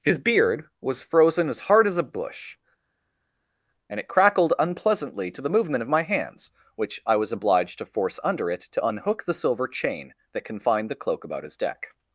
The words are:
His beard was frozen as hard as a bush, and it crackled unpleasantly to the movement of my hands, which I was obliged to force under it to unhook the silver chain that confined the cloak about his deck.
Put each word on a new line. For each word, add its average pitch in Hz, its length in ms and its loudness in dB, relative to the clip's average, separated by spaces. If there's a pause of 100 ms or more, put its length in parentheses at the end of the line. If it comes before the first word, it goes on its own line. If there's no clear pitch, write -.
His 151 160 2
beard 143 500 2 (140)
was 131 220 -4
frozen 165 440 4
as - 220 -6
hard 214 160 6
as 180 120 0
a 165 60 0
bush, - 520 -8 (1300)
and 107 100 -6
it - 80 -8
crackled 185 520 4
unpleasantly 160 720 -2
to - 100 -12
the 139 80 -6
movement 165 320 0
of 113 80 -6
my 156 140 2
hands, 156 480 -6 (240)
which - 320 -4
I 110 100 4
was 107 160 0
obliged 92 460 2
to 101 80 -8
force 95 360 -2
under 110 280 -2
it 90 100 -4 (120)
to - 140 0
unhook 113 380 -2
the 170 100 -2
silver 127 360 -2
chain 80 440 -4 (200)
that - 120 -6
confined 107 460 0
the - 80 -6
cloak - 240 -2
about 73 220 -8
his 76 100 -10
deck. - 400 -6 (200)